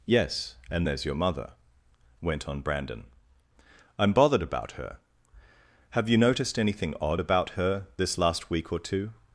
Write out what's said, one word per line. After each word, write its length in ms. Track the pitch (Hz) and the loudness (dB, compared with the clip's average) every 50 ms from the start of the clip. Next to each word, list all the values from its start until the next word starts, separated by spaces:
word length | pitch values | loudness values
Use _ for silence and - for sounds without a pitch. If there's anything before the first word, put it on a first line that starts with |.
| _ | _
"Yes, 500 | - 113 120 87 - - - - - - - - - | 4 2 2 2 0 -4 -10 -10 -12 -16 -20 -12 -6
and 180 | 82 85 85 | -2 0 0
there's 200 | 76 71 69 - | 0 -2 -2 -4
your 100 | 78 67 | -4 -2
mother," 360 | 76 87 92 80 69 - - - _ _ _ _ _ _ _ _ _ _ _ _ _ | 0 -2 -2 -2 -4 -10 -12 -16 _ _ _ _ _ _ _ _ _ _ _ _ _
went 280 | - 85 78 73 - 76 | -4 -4 -4 -4 -6 -8
on 120 | 71 71 | -8 -6
Brandon. 440 | 65 78 73 71 69 65 60 55 - - - _ _ _ _ _ _ _ _ _ _ _ - - _ _ _ - | -4 -4 -4 -4 -6 -8 -12 -14 -14 -20 -20 _ _ _ _ _ _ _ _ _ _ _ -20 -20 _ _ _ 2
"I'm 140 | 104 101 | 2 4
bothered 300 | 98 127 143 - 143 104 | 6 6 6 6 6 2
about 300 | 80 - 69 62 55 - | 0 -2 -4 -6 -6 -10
her. 260 | - - 64 - - - _ _ _ _ _ _ - - - _ _ _ _ _ _ _ _ _ | -12 -12 -12 -12 -12 -16 _ _ _ _ _ _ -20 -20 -20 _ _ _ _ _ _ _ _ _
Have 180 | - 120 110 113 | -2 -2 2 4
you 80 | 117 | 6
noticed 420 | 113 117 123 131 - 131 - - 123 | 6 6 6 4 2 -2 -4 -2 0
anything 360 | 110 104 98 - 95 80 71 - | 0 0 0 -2 -4 -6 -4 -2
odd 200 | 73 76 80 90 | -2 0 0 0
about 320 | 85 - 95 90 85 - | 2 2 2 2 2 0
her 360 | - 95 90 92 98 98 92 - _ | -4 -2 0 0 0 -2 -6 -12 _
this 200 | - 92 - - | -4 -4 -2 0
last 340 | 87 87 85 85 - - - | 2 2 2 2 0 -6 -4
week 200 | 85 82 80 - | -4 -4 -2 -4
or 80 | 87 85 | -6 -6
two?" 320 | - - 98 98 101 110 113 _ _ _ | -4 -4 -4 -4 -4 -6 -10 _ _ _